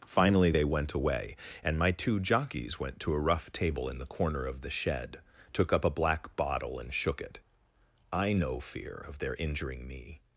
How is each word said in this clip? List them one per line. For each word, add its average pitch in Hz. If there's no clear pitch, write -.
Finally 92
they 78
went 73
away, 69
and 78
my 87
two 104
jockeys 95
went 67
to 82
a 76
rough 80
table 69
in 65
the 62
corner 76
of 71
the 64
shed, 64
took 90
up -
a 87
black 80
bottle 67
and 62
shook -
it. -
I 101
no 67
fear -
of 71
their 65
injuring 67
me. 65